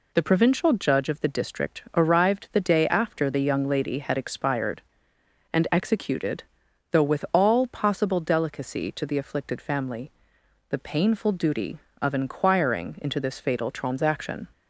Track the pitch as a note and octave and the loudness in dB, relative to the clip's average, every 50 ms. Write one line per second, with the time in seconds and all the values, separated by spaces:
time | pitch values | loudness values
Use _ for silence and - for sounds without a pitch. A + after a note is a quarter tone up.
0 | _ _ _ E3+ D#3+ - F#3+ F3+ A3+ B3+ C4+ - - E4 C4 F#3+ - - C3+ C#3 | _ _ _ -2 2 2 4 4 6 4 4 4 2 2 2 2 2 2 2 2
1 | C3+ - D3 - - D3 - B2 - - - - - - _ - - - - E3+ | 2 0 -4 -2 -2 -2 0 -2 -4 -4 -4 -6 -6 -6 _ -14 -20 -2 0 2
2 | E3 D#3+ E3+ E3+ F3+ F#3+ G3+ - - - - G#3 F#3 - E3 D#3+ D#3+ - - G3 | 4 4 4 4 4 2 0 -2 -6 -2 -2 0 2 4 4 4 4 2 2 0
3 | A#3 - - - D3 C#3 C3 C#3 C#3 C#3 C#3 C#3 C#3 C#3 C#3+ C#3 C3 - - C#3+ | 0 -2 -2 -2 -2 0 0 0 0 2 0 0 0 0 0 0 -2 -2 -4 -6
4 | C#3+ - C3 C3 - - - - - C3+ C3 A#2 G#2+ G#2+ - - _ _ _ _ | -4 -2 -4 -4 -4 -6 -8 -4 -2 -2 0 0 -2 -4 -6 -8 _ _ _ _
5 | _ _ _ _ _ _ _ _ _ _ - E3 E3 - - F3+ - - A3 G3 | _ _ _ _ _ _ _ _ _ _ -2 0 0 2 0 0 2 0 -2 -2
6 | - - C3+ - - G2+ - - - _ _ _ _ _ _ _ _ _ - D#3+ | -2 -6 -4 -4 -4 -6 -6 -6 -10 _ _ _ _ _ _ _ _ _ 2 2
7 | D3 C#3+ D3+ C#3+ - - - F3 F#3+ G#3+ A3+ B3 C4 A#3+ - - - G#3 G3+ - | 4 4 0 -2 0 2 2 4 4 6 4 2 0 -2 -4 0 0 0 2 0
8 | G#3+ F#3+ F#3+ F3 E3 - E3 D#3+ E3 D3+ - - C3+ - - - E2 F#2 - - | -2 0 0 -2 0 0 0 0 0 -2 -6 -8 -10 -8 -6 -6 -6 -6 -6 -6
9 | - C#3+ D3 C#3 C3+ - - C#3+ - - B2+ - - - C#3+ C#3+ C3+ B2+ B2 A2+ | -6 -4 -4 -4 -4 -4 -8 -8 -6 -6 -8 -8 -4 -4 -4 -2 -2 -4 -6 -8
10 | C3+ - _ _ _ _ _ _ _ _ _ _ _ _ - C3+ _ - - D3 | -10 -12 _ _ _ _ _ _ _ _ _ _ _ _ -6 -6 _ -4 -2 0
11 | F#3 A3 A3+ - - G#3+ F#3+ E3+ - D#3 D3 - G2 D#2 - D3+ _ _ _ _ | 2 2 0 2 0 -2 0 2 0 0 0 0 -4 -6 -8 -12 _ _ _ _
12 | - C#3 C#3 C3+ C3+ C3 - - - F#3+ F#3+ F#3 D#3 B2+ A#2 E2+ E2+ - - - | -4 -2 0 0 -2 -4 -4 0 2 4 4 4 2 2 0 -2 -4 -8 -10 -6
13 | - D3 - D3 C3 C3 - - - C#3 B2+ A#2+ A#2 B2+ - - - B2+ C3 C3+ | -6 -4 -4 -2 -4 -4 -6 -4 -2 -2 -2 0 -2 -6 -6 -4 -4 -4 -2 0
14 | D#3+ D#3 D#3 - - - - - - - _ _ _ | 0 0 0 -2 -6 -8 -8 -8 -10 -14 _ _ _